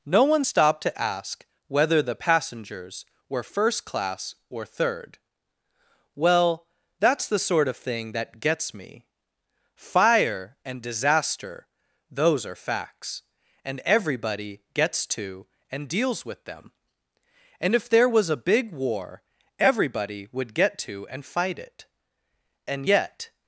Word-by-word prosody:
No 185 - +6
one 300 +1 +4
stopped 155 - +3
to - - -3
ask - - -4 0.2
whether 155 +3 +4
the 120 -4 -3
passengers 115 - -2 0.2
were 130 -3 -3
first 220 +3 0
class - - -5
or - - -8
third. 485 0 -4 1.0
Well, 170 +1 +3 0.3
that's 255 +6 +4
the 205 - 0
sort 155 -7 +2
of 125 - -4
thing 115 -3 -6
that 115 -1 -6
gets 160 -4 0
me. 95 -3 -17 0.7
Fire 95 +8 +3
and 130 -1 -8
disaster 135 +7 0 0.4
those 150 -5 +2
are 90 - -9
facts - - -6 0.4
and 135 -1 -6
everybody 110 - 0
gets - - +1
to 95 0 -6 0.2
and 140 +1 -8
deals 240 +7 -1
with - - -11
them. - - -14 0.9
And 185 +6 +1
if 240 0 +1
there 235 +2 +7
was 220 -7 +3
a 155 - +1
big 220 +4 +2
war 125 - -5 0.4
everybody 100 -1 +1
would 125 -4 -6
get - - +3
to 100 0 -8
and 130 +2 -10
fight 180 +3 -2
it. - - -16 0.8
And 140 0 -4
yet 455 - +1
145 Hz, 135 wpm, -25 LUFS, -, 1.0 s, there